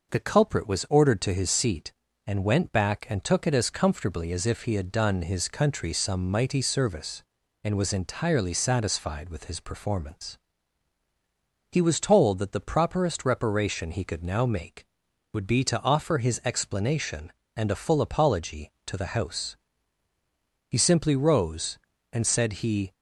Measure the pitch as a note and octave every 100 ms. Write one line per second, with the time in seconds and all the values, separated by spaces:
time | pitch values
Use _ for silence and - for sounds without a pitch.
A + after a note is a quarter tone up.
0 | _ A#2+ - G#3 - F#2+ - F#2 - D3
1 | C#3+ A2 - F#2 F2+ - B2 E2 - _
2 | _ _ - G2+ F#2+ C#3 - A2+ G2+ G#2
3 | - G2 - F#3 F3 C3+ - - G3 F#3
4 | G#2 F2 E2 F2+ G2+ A2+ - G#2 F#2 A2+
5 | G#2+ F#2+ F2 F#2 - - D3 - E2+ E2
6 | - F#2 F2+ G#2 C3 C#3 - - B2+ D2+
7 | - - _ _ _ _ G#2+ G2+ G2 G2
8 | F2 - E3+ D3 F#2 E2 - B2 G#2 -
9 | - D2+ F2 D#2+ - E2+ - - - G2
10 | C#2 - - - _ _ _ _ _ _
11 | _ _ _ _ _ _ _ F3+ E3+ D3+
12 | - G#3 A#2+ F#2+ G2 G2+ - D#3+ E3 F#3
13 | F3 - B2+ A#2+ A2+ G#2 G#2 - E2 F#2
14 | F#2 F2 E2+ G2+ B2+ G2+ D2+ - _ _
15 | _ _ _ A2 F#2+ A#2+ C3 A2+ B2+ D3+
16 | - D#3 B2 A#2 B2 - - G2 G#2+ D3+
17 | - D#2 D#2+ _ _ - G#2+ G2 - D3+
18 | A2 - D3+ F#2 - D#2 D#2+ _ - F#2
19 | F#2+ A#2+ E2+ - - - _ _ _ _
20 | _ _ _ _ _ _ _ B2+ - E3+
21 | D3+ C3+ D3+ C#3 E2 D#2+ - - _ _
22 | _ A#2+ A2 - A#2 G#2 A#2 G#2 G2 _